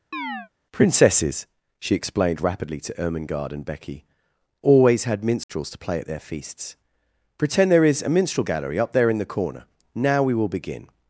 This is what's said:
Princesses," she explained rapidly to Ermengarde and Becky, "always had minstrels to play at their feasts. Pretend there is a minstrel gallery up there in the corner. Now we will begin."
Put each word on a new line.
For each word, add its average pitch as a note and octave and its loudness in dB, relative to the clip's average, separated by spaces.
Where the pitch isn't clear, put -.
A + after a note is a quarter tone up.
Princesses," - 2
she - -2
explained E2+ -2
rapidly D#2+ -4
to - -10
Ermengarde D2+ -4
and D2 -10
Becky, D2 -12
"always B2+ 6
had G#2+ -4
minstrels A2 -4
to - -16
play E2+ -6
at - -10
their D2+ -8
feasts. - -12
Pretend F#3+ 2
there E3 8
is C#3+ 4
a - -4
minstrel E3 2
gallery D#2 -2
up A#2 -2
there A#2+ 4
in A2 0
the G2+ -2
corner. D2+ -4
Now C#3 0
we C3 2
will A2 0
begin." D#2 -8